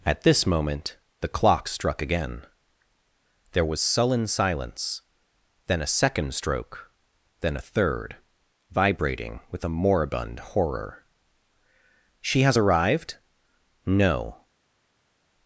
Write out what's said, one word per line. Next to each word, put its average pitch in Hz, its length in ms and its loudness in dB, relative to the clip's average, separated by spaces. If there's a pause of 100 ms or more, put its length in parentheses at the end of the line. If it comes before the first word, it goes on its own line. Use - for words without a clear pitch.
At 76 180 0
this - 240 4
moment 76 500 -2 (240)
the - 60 -2
clock - 420 2
struck - 340 -4
again. 71 420 -4 (1080)
There 85 120 2
was 80 160 -2
sullen 120 460 2
silence 78 760 -4 (640)
then 85 160 0
a 73 40 -4
second 76 460 0
stroke - 580 -6 (500)
then 76 160 -2
a 64 40 -6
third, 69 560 -2 (540)
vibrating 67 680 -2 (120)
with 87 120 -8
a 82 60 -4
moribund 78 680 0
horror. 65 680 -4 (1160)
"She - 220 2
has 135 160 4
arrived?" 101 600 2 (680)
"No." 87 560 2 (1040)